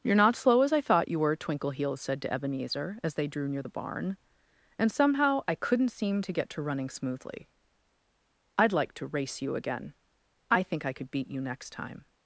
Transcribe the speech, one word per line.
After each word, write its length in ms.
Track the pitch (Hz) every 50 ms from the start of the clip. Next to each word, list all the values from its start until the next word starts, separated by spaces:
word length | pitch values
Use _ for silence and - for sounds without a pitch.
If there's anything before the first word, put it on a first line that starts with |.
| _
"You're 120 | 170 202
not 200 | 208 208 220 240
slow 260 | - - 262 240 247
as 100 | 269 285
I 100 | 311 302
thought 260 | 277 - 202 170 -
you 120 | - 165 156
were," 160 | 151 151 156
Twinkleheels 640 | - - - 151 143 - 143 139 135 143 139 139 135
said 220 | - - 135 139
to 120 | - - -
Ebenezer 680 | 135 143 139 135 135 127 123 - 143 147 175 208 220
as 140 | - 160 -
they 120 | - 147
drew 220 | 143 - 147 143 139
near 140 | 139 139
the 80 | 135 -
barn. 480 | _ - - - - - 160 185 196 _ _ _ _ _ _ _ _ _ _ _ _ -
"And 120 | 214 220
somehow 520 | - - 285 285 277 277 294 277 277 269 -
I 80 | - 165
couldn't 360 | _ - - 247 233 262 240
seem 320 | - - 220 202 196 202
to 100 | 190 -
get 160 | 170 - - -
to 120 | - -
running 260 | 143 147 139 139 135 131
smoothly. 600 | - - - 127 127 127 - - - - - _ _ _ _ _ _ _ _ _ _ _ _ _ _ _ _ _ _ _ _ _ _
I'd 160 | - 220 220
like 220 | 202 156 - - _
to 120 | - 143
race 360 | 139 151 147 139 - - -
you 120 | 135 135 -
again. 380 | 135 127 131 127 - - 143 - _ _ _ _ _ _ _ _ _ _ _
I 120 | 233 185
think 220 | 185 _ 175 151 -
I 100 | 135 131
could 160 | - 135 131
beat 180 | - 139 127 -
you 120 | 135 135
next 300 | 135 131 127 - - -
time." 360 | - - - - - - - _ _ _ _